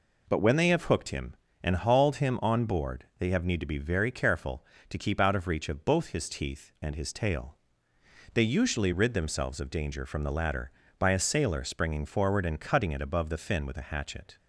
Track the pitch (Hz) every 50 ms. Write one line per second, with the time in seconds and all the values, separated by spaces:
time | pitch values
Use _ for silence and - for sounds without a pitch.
0 | _ _ _ _ _ - 101 78 92 110 131 160 175 175 175 160 - - 123 -
1 | - - - 67 64 65 - _ _ _ _ _ - 90 92 85 85 117 123 131
2 | 139 147 139 - 147 131 127 - - 110 113 117 120 107 101 82 71 65 64 -
3 | - _ _ _ - 90 92 90 85 90 87 82 76 73 80 69 69 80 87 92
4 | 107 127 127 - - 120 90 - - 67 64 62 _ _ - - - - - 87
5 | - 104 98 - 98 98 101 101 85 92 82 76 - - 80 76 _ - 143 170
6 | 156 - - 85 - - - - 80 69 67 - - - _ _ - 76 73 76
7 | 71 - - - 113 107 85 65 62 67 - _ _ _ _ _ _ _ _ _
8 | _ _ - - - - - 120 113 110 135 208 254 240 - 117 101 90 85 87
9 | 107 127 120 92 78 76 - - 69 65 65 - 73 67 - 82 73 73 71 71
10 | 65 - - 76 73 69 71 80 82 78 69 62 62 - - _ _ _ _ _
11 | 98 95 95 95 - - - 151 147 107 80 67 64 - - - 87 80 78 73
12 | 73 - - 104 98 98 98 101 87 85 78 73 - - - 143 110 85 71 69
13 | 71 69 82 85 82 78 82 80 - - 107 80 71 67 64 69 73 - 78 73
14 | 71 - - 67 65 - - _ _